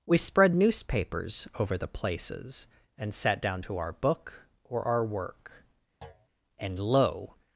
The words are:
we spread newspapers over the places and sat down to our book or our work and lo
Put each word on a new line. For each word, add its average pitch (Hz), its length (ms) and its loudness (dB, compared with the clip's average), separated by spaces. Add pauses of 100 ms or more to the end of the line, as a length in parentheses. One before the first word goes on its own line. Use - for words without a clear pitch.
we 170 120 4
spread 185 380 6
newspapers 104 920 0 (120)
over 98 180 0
the - 120 -4
places - 800 -4 (300)
and 107 160 -4
sat 104 280 2
down 92 200 -2
to 92 160 -6
our 82 160 -4
book - 520 -2 (180)
or 120 200 -6
our 117 200 0
work - 640 -8 (920)
and 92 200 -6
lo 101 580 0 (200)